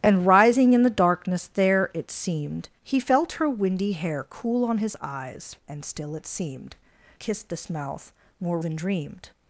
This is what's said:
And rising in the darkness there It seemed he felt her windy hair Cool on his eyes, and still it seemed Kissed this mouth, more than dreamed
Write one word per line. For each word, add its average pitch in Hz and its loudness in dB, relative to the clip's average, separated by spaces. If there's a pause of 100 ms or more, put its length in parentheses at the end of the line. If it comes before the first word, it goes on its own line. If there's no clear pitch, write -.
And 196 4
rising 233 8
in 240 6
the 247 4
darkness 180 0
there 190 2
It 165 -8
seemed 156 -6 (140)
he 269 -2
felt 269 2
her 311 -2
windy 196 -2
hair 156 -4
Cool 240 -2
on 226 -2
his 214 -2
eyes, 131 -12 (100)
and 147 -12
still 151 -10
it 160 -12
seemed - -10 (360)
Kissed - -8
this - -10
mouth, 147 -8 (300)
more 175 -2
than 160 -4
dreamed 165 -6 (180)